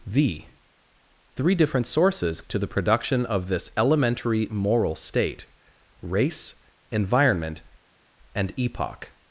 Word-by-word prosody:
V 120 - -1 0.9
Three 165 +8 +2
different 150 -8 +2
sources 120 - +4
to - - -2
the - - -4
production 120 +3 0
of 95 -5 -3
this 90 -2 -1
elementary 120 -3 +1
moral 105 -3 0
state, - - -1 0.6
race, - - +1 0.4
environment, 100 - +1 0.7
and 95 -2 -3
epoch. 125 -2 -6
115 Hz, 105 wpm, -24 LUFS, 100-130 Hz, 0.9 s, sources